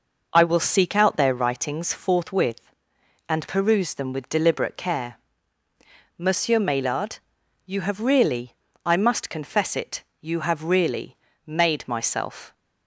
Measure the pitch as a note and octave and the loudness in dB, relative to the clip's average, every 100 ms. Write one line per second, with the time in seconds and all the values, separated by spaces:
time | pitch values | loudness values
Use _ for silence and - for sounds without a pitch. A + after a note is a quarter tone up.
0 | _ _ _ E3+ E3+ E3+ - - F3+ G#3 | _ _ _ 4 4 2 2 2 2 4
1 | G#3 - C3+ B2 B2 B2+ - D3+ E3+ - | 2 4 0 2 -2 -2 -6 -6 -6 -6
2 | - F3+ - F#3+ C3 - _ _ _ _ | 0 0 0 -2 -2 -4 _ _ _ _
3 | _ _ - D#3+ - G3 G3 G#3+ F3 - | _ _ -4 -4 -2 -2 2 2 0 -4
4 | C3 C3 - D#3+ E3 D#3+ B2 - F3+ D3 | -4 -6 -4 2 2 2 -4 -4 -4 -4
5 | A#2+ - _ _ _ _ _ _ _ - | -6 -12 _ _ _ _ _ _ _ -20
6 | _ - F3+ F#3 - A3+ F#3 C#3 B2+ C3 | _ -4 -2 0 2 2 2 0 0 -2
7 | G#3+ - _ _ _ _ - G3 F3 G3 | -4 -10 _ _ _ _ -6 -4 -4 -2
8 | A#3 C#4 F#3 A#2+ B2 _ _ _ E3+ F3 | 2 4 4 0 -6 _ _ _ 0 2
9 | A3 A3+ - D#3 C#3+ G#3+ - - - - | 2 0 -6 -8 -2 -2 0 -4 -6 -12
10 | _ _ D#3 E3 D3+ D#3 D#3+ F#3 E3 A#2 | _ _ -6 -4 -2 -4 0 2 2 -2
11 | A2+ _ _ _ - D#3 E3+ D3+ - A#2 | -8 _ _ _ -8 0 0 0 -4 -4
12 | - - G#2 - - _ _ _ | -2 -4 -6 -10 -20 _ _ _